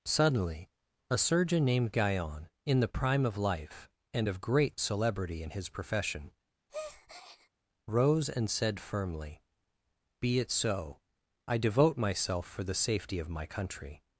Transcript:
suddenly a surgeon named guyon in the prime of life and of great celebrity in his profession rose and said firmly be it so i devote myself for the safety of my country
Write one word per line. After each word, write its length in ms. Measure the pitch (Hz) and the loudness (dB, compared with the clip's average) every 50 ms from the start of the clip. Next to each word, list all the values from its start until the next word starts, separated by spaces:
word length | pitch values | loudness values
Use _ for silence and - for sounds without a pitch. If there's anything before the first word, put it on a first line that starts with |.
| _ | _
suddenly 600 | - - - 151 156 135 113 92 85 80 80 90 _ _ _ _ _ _ _ _ _ | -2 2 4 4 4 4 2 0 0 -4 -8 -12 _ _ _ _ _ _ _ _ _
a 60 | 127 | 0
surgeon 460 | - - - 165 170 185 165 175 165 147 | 0 2 4 4 4 4 4 4 4 4
named 280 | 127 123 123 120 110 | 4 4 4 2 2
guyon 580 | - 120 104 101 98 92 85 78 76 76 80 - _ _ _ | 2 2 2 4 2 0 -2 -4 -6 -10 -12 -14 _ _ _
in 140 | 147 139 127 | 2 4 4
the 80 | 120 | 4
prime 360 | - - - 135 131 135 139 135 | 2 0 -2 0 2 2 2 2
of 140 | 117 98 | 0 0
life 500 | 101 101 101 92 78 78 - - - - _ _ _ _ _ - | 0 0 0 0 0 -4 -12 -14 -18 -20 _ _ _ _ _ -2
and 140 | 117 110 107 | 0 0 0
of 120 | 92 92 | -2 -2
great 400 | - - 120 147 147 - - - | -2 2 2 2 2 2 -2 -6
celebrity 640 | - - 107 101 110 117 104 101 95 82 82 80 | -4 -2 0 0 0 0 0 -2 -4 -4 -4 -6
in 80 | 80 78 | -6 -6
his 180 | - 101 90 - | -6 -8 -8 -8
profession 640 | - - 87 - 110 104 95 - - 78 73 85 _ _ _ _ _ _ _ _ - 605 622 587 - - _ _ - - - - - _ _ _ _ _ _ _ _ _ _ | -8 -10 -6 -4 -4 -2 -2 -4 -6 -6 -10 -12 _ _ _ _ _ _ _ _ -10 -10 -10 -10 -14 -18 _ _ -20 -20 -20 -20 -20 _ _ _ _ _ _ _ _ _ _
rose 420 | - 107 120 127 143 156 160 147 131 | -2 0 2 4 4 4 2 0 -2
and 220 | - 127 113 101 | -2 -2 -2 -2
said 300 | - - 113 110 107 98 | 0 0 0 0 0 -4
firmly 600 | - - - 104 98 90 82 78 76 76 76 - _ _ _ _ _ _ _ _ _ _ _ _ _ _ _ _ | -8 -4 -4 -2 -2 -2 -4 -6 -8 -10 -12 -16 _ _ _ _ _ _ _ _ _ _ _ _ _ _ _ _
be 200 | - 123 123 127 | 0 2 2 2
it 100 | 117 - | 0 0
so 500 | - - - 113 98 95 82 73 71 _ _ _ _ _ _ _ _ _ _ | -2 0 0 0 0 0 -4 -8 -12 _ _ _ _ _ _ _ _ _ _
i 120 | - 120 117 | -2 -2 2
devote 380 | 113 110 101 123 147 165 - | 2 2 6 6 6 6 6
myself 480 | 123 113 101 101 - - - 92 90 - | 2 0 0 0 0 -2 -2 -2 -4 -4
for 200 | - - - 98 | -6 -6 -6 -4
the 100 | 92 90 | -2 -2
safety 460 | - - - 110 98 - - 98 87 | -2 0 0 0 -2 -2 -2 -4 -4
of 100 | 80 80 | -4 -4
my 160 | 82 78 78 | -6 -6 -6
country 560 | - - - 98 90 - - 73 69 76 - _ _ _ | -6 -6 -6 -6 -6 -6 -10 -12 -14 -14 -16 _ _ _